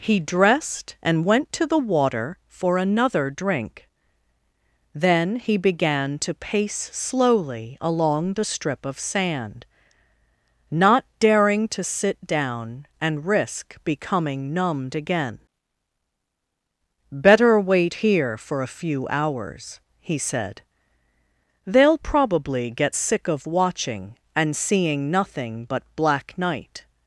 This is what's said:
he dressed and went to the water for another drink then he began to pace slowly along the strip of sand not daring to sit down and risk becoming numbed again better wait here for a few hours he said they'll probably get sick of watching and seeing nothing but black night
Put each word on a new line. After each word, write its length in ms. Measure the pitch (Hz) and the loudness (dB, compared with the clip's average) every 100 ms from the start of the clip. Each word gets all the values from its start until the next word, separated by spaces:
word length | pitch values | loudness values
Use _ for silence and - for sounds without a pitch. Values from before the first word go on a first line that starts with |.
he 180 | - 208 | 2 0
dressed 760 | 151 180 196 277 - - - - | 0 2 4 4 -2 -12 -14 -6
and 220 | - 165 | 0 0
went 260 | 165 226 - | 2 2 0
to 160 | - 320 | -4 0
the 100 | 320 | 0
water 640 | 240 160 135 120 120 185 _ | 2 2 2 0 -6 -10 _
for 320 | - 180 180 | -4 0 0
another 500 | 190 208 254 170 139 | 2 2 2 0 -2
drink 580 | 139 190 156 107 - _ _ _ _ _ _ _ _ _ _ _ | -4 -4 -4 -6 -12 _ _ _ _ _ _ _ _ _ _ _
then 400 | 151 180 170 170 | 0 2 4 2
he 220 | 240 - 208 | -2 0 2
began 600 | 190 165 165 143 139 143 | 2 2 0 0 -2 -4
to 80 | - | -6
pace 560 | - - 208 208 - - | -8 -4 -2 -2 -6 -10
slowly 840 | - - 254 247 226 147 117 113 135 | -8 -4 0 2 2 0 -8 -12 -6
along 540 | 165 165 160 151 180 196 | -2 0 2 2 -2 -2
the 100 | 214 | -4
strip 400 | - 160 127 139 | -4 -6 -4 -8
of 120 | 131 | -8
sand 680 | - 202 185 143 110 120 - _ _ _ _ _ _ _ _ _ _ | -6 -2 -2 -2 -6 -12 -20 _ _ _ _ _ _ _ _ _ _
not 320 | 156 190 254 - _ | 2 4 4 2 _
daring 480 | 220 214 208 208 220 - | 4 6 4 2 -2 -4
to 80 | |
sit 420 | 180 - 202 - - | -6 -2 -4 -4 -2
down 600 | 156 135 120 113 123 147 _ | -2 -2 -4 -8 -12 -16 _
and 240 | 160 151 160 | -4 -2 0
risk 500 | 202 120 - - - | 0 0 -8 -16 -8
becoming 720 | - 147 - 190 151 135 135 | -6 -4 -2 0 0 -4 -4
numbed 420 | 170 185 147 131 156 | -2 -2 -2 -4 -8
again 440 | 151 175 131 104 _ _ _ _ _ _ _ _ _ _ _ _ _ _ _ _ _ | -4 -4 -4 -8 _ _ _ _ _ _ _ _ _ _ _ _ _ _ _ _ _
better 480 | 139 196 214 240 214 | 2 6 8 8 4
wait 360 | 185 190 170 - | 4 4 2 0
here 420 | 220 190 131 107 | 2 2 0 -4
for 240 | - 139 | -6 -6
a 120 | 131 | -6
few 320 | - 170 139 127 | -6 -4 -4 -2
hours 720 | 143 151 131 92 - - - _ _ | 0 -2 -2 -8 -12 -16 -20 _ _
he 180 | - 147 | -6 -4
said 440 | - 127 101 - _ _ _ _ _ _ _ _ _ _ - | -2 -4 -6 -10 _ _ _ _ _ _ _ _ _ _ 2
they'll 320 | 247 285 320 | 6 6 4
probably 720 | - 294 262 170 139 127 120 | 0 0 2 0 0 -4 -4
get 260 | 117 143 | -2 -2
sick 340 | - - 214 - | -2 -2 -2 0
of 200 | 147 156 | -4 -2
watching 680 | 170 180 - - 107 95 113 _ 151 | 0 0 -2 -6 -6 -10 -18 _ -2
and 200 | 156 147 | 0 -2
seeing 540 | - 202 170 143 143 | 0 2 2 0 0
nothing 560 | 185 196 - 117 113 117 | 0 -2 -6 -8 -10 -6
but 180 | 127 _ - | -6 _ -2
black 420 | 156 143 - - | 0 0 -4 -4
night 480 | 180 143 - - _ _ | -4 -4 -8 -20 _ _